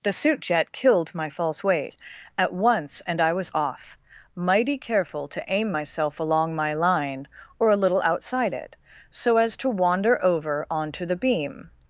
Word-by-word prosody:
The 205 - +1
suit 300 +6 +5
jet 170 -2 0
killed 180 -11 +2
my 160 -3 -5
false 165 +4 -3
weight 185 -7 0 0.4
at - - +1
once 185 - +1
and 170 -1 -2
I 165 0 +3
was 185 0 -2
off, 145 -4 -4 0.4
mighty 205 +11 +1
careful 185 - -3
to - - -7
aim 200 +1 -1
myself 150 0 -3
along 160 0 0
my 155 -1 -2
line 145 -6 0 0.3
or 225 -2 +4
a - - +6
little 190 -1 +1
outside 250 +10 0
it, - - -10 0.3
so 235 -2 +3
as 230 -1 +3
to 265 - -1
wander 190 +2 +2
over 155 -4 0
onto 155 +2 -4
the 180 +1 -1
beam. 175 - -2
175 Hz, 170 wpm, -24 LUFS, 155-205 Hz, 0.4 s, a